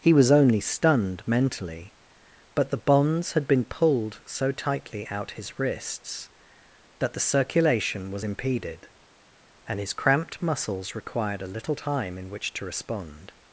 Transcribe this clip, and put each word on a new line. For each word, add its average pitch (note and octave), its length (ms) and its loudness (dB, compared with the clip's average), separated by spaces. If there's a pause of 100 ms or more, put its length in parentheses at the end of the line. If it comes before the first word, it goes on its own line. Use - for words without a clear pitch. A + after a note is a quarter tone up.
He E3 120 6
was C3+ 180 8
only C3+ 280 8
stunned G2+ 680 2
mentally, G2+ 640 -2 (600)
but C#3+ 160 0
the C3+ 60 -2
bonds D3 560 4
had D3 140 0
been C3 160 4
pulled A#2+ 640 0
so - 260 -2
tightly C3 580 -6
out G2+ 220 -6
his - 280 -12
wrists - 720 -8 (680)
that - 160 -2
the - 60 -8
circulation B2+ 920 0
was G2+ 140 -6
impeded, G#2 640 -4 (800)
and G2+ 140 -4
his G2 120 -6
cramped - 480 0
muscles A2 540 -4
required G#2 480 -4
a F#2+ 40 -8
little G#2+ 280 -6
time A#2+ 420 -4
in F#2 140 -10
which - 240 -8
to - 100 -8
respond. F2+ 680 -10 (200)